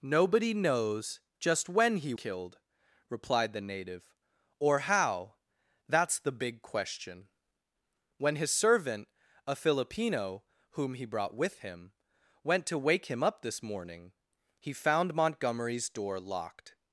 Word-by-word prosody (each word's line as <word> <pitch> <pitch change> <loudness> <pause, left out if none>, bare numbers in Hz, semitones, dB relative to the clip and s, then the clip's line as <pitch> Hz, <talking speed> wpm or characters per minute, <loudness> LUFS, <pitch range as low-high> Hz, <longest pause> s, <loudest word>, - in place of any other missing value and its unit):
"Nobody 190 +11 +4
knows 115 - 0 0.2
just 165 +1 +2
when 225 +3 +5
he 150 -7 -5
killed," 90 -5 -8 0.5
replied 115 -3 0
the 105 - -6
native, 95 -3 -10 0.4
"or 145 -1 +4
how. 110 - +2 0.5
That's 165 +2 +4
the 140 - -3
big 120 -2 -6
question. 90 +2 -6 0.9
When 150 +2 +1
his 155 -1 0
servant, 215 - +4 0.4
a 140 - -1
Filipino 140 - -1 0.3
whom 135 -3 -4
he 130 0 -8
brought 100 -2 -4
with 180 - -2
him, 90 -1 -13 0.5
went 180 -1 +2
to 165 -4 -1
wake 155 +6 +3
him 125 -5 -5
up 210 0 +2
this 115 -1 -5
morning 90 -4 -10 0.5
he 145 - -8
found 160 +5 +2
Montgomery's 120 -7 0
door 100 -3 -5
locked. 95 0 -9
130 Hz, 130 wpm, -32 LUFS, 100-165 Hz, 0.9 s, when